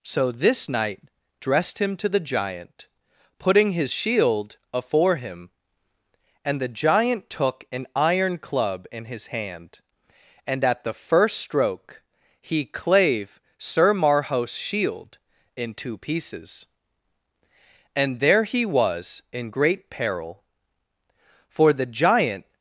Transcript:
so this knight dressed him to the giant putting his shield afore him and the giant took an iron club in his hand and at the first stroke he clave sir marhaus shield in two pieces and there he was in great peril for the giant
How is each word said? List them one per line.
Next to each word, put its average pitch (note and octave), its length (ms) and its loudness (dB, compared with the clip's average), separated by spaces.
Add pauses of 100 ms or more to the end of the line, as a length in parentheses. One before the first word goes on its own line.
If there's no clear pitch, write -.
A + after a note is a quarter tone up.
so C3 280 0
this D#3 360 0
knight A2 360 -4 (360)
dressed C#3+ 400 0
him G3 180 -2
to G3+ 120 -2
the G3 100 0
giant G2 680 -6 (520)
putting G3+ 320 4
his E3 220 -2
shield B2 680 0 (160)
afore D#3 440 2
him F2+ 340 -12 (960)
and C#3+ 160 -2
the B2+ 80 -2
giant G3 600 0
took - 420 -2
an B2+ 240 -6
iron F3 440 2
club G2 520 -2
in A2+ 140 -12
his A2+ 220 -10
hand F2+ 520 -10 (680)
and C3+ 180 -2
at B2 180 0
the A2+ 100 -4
first G3 460 2
stroke - 640 -2 (380)
he D#3 240 -4
clave D#3+ 760 0 (180)
sir F#3 340 2
marhaus D3 680 0
shield A#2+ 600 -4 (380)
in A#2 180 -6
two A#2 220 -8
pieces C#3+ 720 -8 (1300)
and C3+ 260 0
there F#3+ 240 6
he A#3+ 200 0
was G#2+ 580 0 (100)
in A#2+ 180 -6
great D3 400 0
peril F2+ 540 -6 (1080)
for D#3 240 4
the C3 140 -2
giant B2+ 600 0 (140)